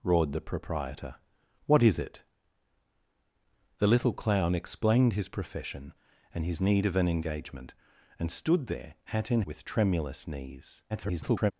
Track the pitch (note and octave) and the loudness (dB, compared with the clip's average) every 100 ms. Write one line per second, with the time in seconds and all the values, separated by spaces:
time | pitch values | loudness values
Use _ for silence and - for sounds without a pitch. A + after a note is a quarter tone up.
0 | F2+ F2 D#2 D#2 - D#2 - D#2+ C2+ C#2 | 4 4 4 -2 -4 -8 -4 -4 -4 -8
1 | C2+ - _ _ _ _ - D3 A#2 E2+ | -12 -14 _ _ _ _ 2 6 6 4
2 | C#2 - _ _ _ _ _ _ _ _ | -4 -10 _ _ _ _ _ _ _ _
3 | _ _ _ _ _ _ _ _ G#2 A#2+ | _ _ _ _ _ _ _ _ 4 4
4 | C3 F#2+ A2 G2+ F2 F2 - - G#2+ A#2 | 2 0 0 2 2 0 -4 -2 2 4
5 | B2+ G2 F#2 - F2 D#2+ - C#2+ C#2+ _ | 4 0 -4 -6 -8 -8 -10 -12 -14 _
6 | _ _ _ F2 E2 E2 F#2+ G2+ G2 F2+ | _ _ _ -4 -2 0 2 4 2 2
7 | F2 E2+ D#2+ D2+ D2+ C2+ C2 - _ _ | 2 0 -2 -6 -8 -14 -14 -18 _ _
8 | _ _ E2+ - - E3+ B2+ C2 C#2 - | _ _ -4 -2 0 0 0 -6 -8 -18
9 | - A2 - A#2 F2+ D#2 - - G2+ F2 | -4 -4 0 0 0 -8 -4 0 2 2
10 | C#2+ C2+ - C#2+ C2+ C2+ - - _ G#2+ | -2 -6 -8 -8 -8 -12 -16 -18 _ -6
11 | G2 F2 - A#2 G#2 | -4 -4 -2 0 0